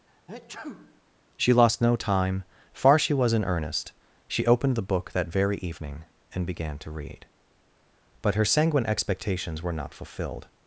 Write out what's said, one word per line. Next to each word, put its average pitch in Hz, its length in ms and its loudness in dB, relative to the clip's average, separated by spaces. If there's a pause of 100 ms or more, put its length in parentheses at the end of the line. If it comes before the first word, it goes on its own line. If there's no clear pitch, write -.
(1400)
She - 160 2
lost 117 300 4
no 120 140 4
time, 95 480 0 (280)
far 143 260 6
she - 160 0
was 123 200 2
in 107 100 0
earnest. 82 480 -4 (360)
She - 180 -2
opened 120 300 4
the 113 60 -4
book 95 300 -2
that 85 200 -2
very 98 280 0
evening, 78 460 -8 (280)
and 90 140 -2
began 78 320 -4
to - 120 -10
read. 78 360 -10 (960)
But 101 140 2
her 107 100 4
sanguine 147 420 2
expectations 92 760 -2
were 87 100 -2
not 76 200 -6
fulfilled. 71 560 -8 (180)